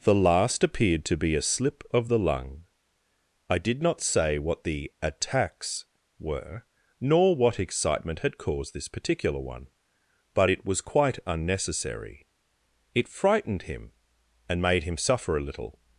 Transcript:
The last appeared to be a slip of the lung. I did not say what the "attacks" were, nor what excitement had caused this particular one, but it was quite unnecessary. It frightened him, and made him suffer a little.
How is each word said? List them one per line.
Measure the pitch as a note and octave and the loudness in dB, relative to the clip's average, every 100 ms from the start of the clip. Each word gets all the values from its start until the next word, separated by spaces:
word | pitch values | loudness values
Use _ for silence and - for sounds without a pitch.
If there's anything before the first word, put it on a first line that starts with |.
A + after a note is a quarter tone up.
The | - | 6
last | G2+ F2+ F2 A2+ - | 6 6 6 4 2
appeared | F3 - A2 E2 | 0 2 2 2
to | - D#2+ | 0 0
be | E2 | 2
a | D2+ | 0
slip | - - B2 - - | 0 0 -2 -4 -2
of | B2 A#2+ | -2 2
the | A#2 | 0
lung. | F2 C2+ C2 C#2 E2 _ _ _ _ _ _ _ _ | 2 -2 -6 -16 -20 _ _ _ _ _ _ _ _
I | F2+ | -2
did | G2 B2+ | 0 0
not | E3+ - | -2 -2
say | - - D#2 D2+ | 0 2 2 0
what | D2+ - | -2 -4
the | F2 D2 D2 _ | -4 -6 -8 _
"attacks" | D#2+ - - C3 F#2 _ - - - _ _ _ | -6 -4 -2 -2 -2 _ -10 -10 -12 _ _ _
were, | D#2 C#2 - G2 _ _ _ _ | -6 -6 -8 -16 _ _ _ _
nor | B2+ E3 F#3+ | 2 4 4
what | D#3 A#2+ G#2+ | 4 2 2
excitement | F2+ - - D2 E2 E2 | -6 -2 -2 -2 -4 -4
had | C#3+ - | -4 -4
caused | - D2 C#2 | -4 -4 -6
this | D2 - | -10 -12
particular | - - E3+ - C#2 | -8 -4 -2 -2 -2
one, | C2 B1 C2+ _ _ _ _ _ _ | -8 -12 -16 _ _ _ _ _ _
but | - F#2+ | 2 2
it | F#2+ | 2
was | - F#2+ | 0 -4
quite | - D3 C#3+ - | 0 2 2 -2
unnecessary. | - E2 E2 F#2+ - - C2 A1+ G#1+ - _ _ _ _ _ _ _ | -4 -2 -2 -2 -4 -6 -6 -8 -12 -16 _ _ _ _ _ _ _
It | A#2+ - | -4 -4
frightened | - G3 G#3+ - F#2 | 0 2 2 0 -6
him, | - B1 A1 _ _ _ _ _ - | -6 -10 -12 _ _ _ _ _ -4
and | F2 | 0
made | F2+ F2+ | 2 2
him | E2 E2+ | 0 -4
suffer | - B2 - D#2 | 0 0 0 -2
a | |
little. | C#2+ - A1 _ _ | -4 -8 -12 _ _